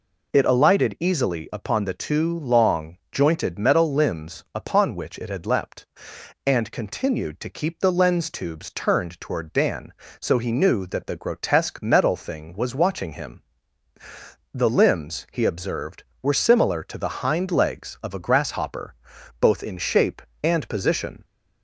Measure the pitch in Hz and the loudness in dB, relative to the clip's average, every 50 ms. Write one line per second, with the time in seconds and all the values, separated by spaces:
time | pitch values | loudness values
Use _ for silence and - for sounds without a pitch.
0 | _ _ _ _ _ _ - 139 131 - 127 123 139 165 202 180 135 110 - _ | _ _ _ _ _ _ 2 4 4 6 4 6 6 6 6 4 2 0 0 _
1 | 160 185 185 139 131 95 87 82 78 - - 104 _ - 120 107 101 92 92 _ | 0 0 0 2 0 0 -2 -4 -6 -8 -10 -8 _ -2 0 0 0 -2 -4 _
2 | - - 151 151 160 170 170 165 151 123 120 117 113 104 87 80 78 78 85 _ | -4 -2 0 0 0 0 -2 -4 -2 2 4 4 4 4 2 -2 -4 -10 -16 _
3 | _ _ - - 139 151 170 - - 92 85 95 104 123 147 165 165 156 135 143 | _ _ 0 2 4 4 4 2 -2 -4 -2 0 2 4 4 4 4 2 2 2
4 | 151 120 87 78 78 78 - - _ _ _ 110 - - - 202 202 147 101 87 | 2 2 0 -2 -6 -10 -14 -16 _ _ _ -8 -6 0 0 2 2 2 -2 -6
5 | 80 - - - 90 92 98 90 85 104 123 110 - _ - - - _ _ - | -8 -8 -8 -10 -6 -6 -6 -6 -2 0 0 0 0 _ -16 -20 -20 _ _ -20
6 | - - - - - - - _ _ 139 135 120 110 - - - 113 101 - - | -20 -18 -18 -18 -20 -20 -20 _ _ 2 2 2 0 -2 -6 -8 -8 -8 -6 -2
7 | - 277 233 131 90 78 78 _ - - _ - - 160 - _ - 185 180 175 | -2 0 0 0 -2 -4 -6 _ -12 -12 _ -4 -4 -4 -2 _ 0 2 4 4
8 | 180 180 180 175 165 - - - 95 85 82 78 - - _ - - - 185 123 | 4 4 4 0 -2 -4 -6 -6 -6 -6 -6 -8 -12 -12 _ -4 0 0 2 2
9 | 90 85 - _ - - 90 82 80 78 _ 135 156 131 82 64 58 - _ _ | 0 -4 -8 _ -8 -6 -6 -6 -6 -2 _ 0 0 0 -2 -6 -10 -14 _ _
10 | - - - - - - 135 120 117 120 113 131 180 190 131 98 92 90 - 92 | -20 -20 -18 -14 0 2 2 2 2 0 0 2 2 2 2 0 -2 -4 -6 -6
11 | - - 90 82 - 90 82 _ - - 143 160 165 - _ - - 110 139 180 | -4 -6 -8 -6 -4 -6 -6 _ -2 2 2 2 2 0 _ -6 0 4 4 4
12 | 180 123 92 - - - 82 78 78 82 90 98 120 123 117 135 165 190 185 - | 4 2 0 -2 -6 -10 -10 -10 -10 -12 -6 -6 -6 -4 0 0 0 0 0 -4
13 | 98 82 76 82 76 62 58 - _ _ _ _ _ _ _ _ _ _ _ _ | -8 -8 -8 -10 -10 -12 -12 -18 _ _ _ _ _ _ _ _ _ _ _ _
14 | - - - - - - - _ _ _ - 123 127 113 117 160 220 190 110 85 | -20 -20 -18 -18 -20 -20 -20 _ _ _ -2 0 0 2 4 6 6 6 4 2
15 | 73 80 - - - _ - - 113 101 85 85 87 95 85 76 71 80 - - | -2 -8 -12 -12 -14 _ -4 0 0 0 0 -2 -6 -6 -4 -4 -6 -8 -10 -16
16 | - _ _ _ - 139 143 - - - 240 226 143 104 87 82 78 - - - | -20 _ _ _ -2 -2 0 0 4 4 6 6 6 2 0 -2 -4 -8 -8 -6
17 | 92 87 - - - 131 151 175 190 180 180 135 98 76 65 - - - - _ | -6 -6 -6 -4 -2 -2 0 0 -2 0 2 2 2 2 0 -6 -12 -18 -14 _
18 | - 101 95 95 90 - 123 143 147 - - - 80 73 - - 50 - - _ | -10 -8 -8 -6 0 2 2 2 2 0 -4 -4 -6 -4 -6 -10 -10 -10 -16 _
19 | _ - - - - - - _ - 113 104 - - 107 95 90 - - - 208 | _ -20 -20 -20 -20 -20 -2 _ 4 4 4 2 -2 -8 -6 -6 -6 0 2 2
20 | 135 92 - - - _ _ _ - 165 170 160 120 - - 98 98 147 170 - | 2 2 -2 -8 -20 _ _ _ 0 0 0 0 -2 -4 -6 -2 0 0 0 0
21 | - 71 - - - _ _ _ _ _ _ _ | -4 -8 -10 -14 -20 _ _ _ _ _ _ _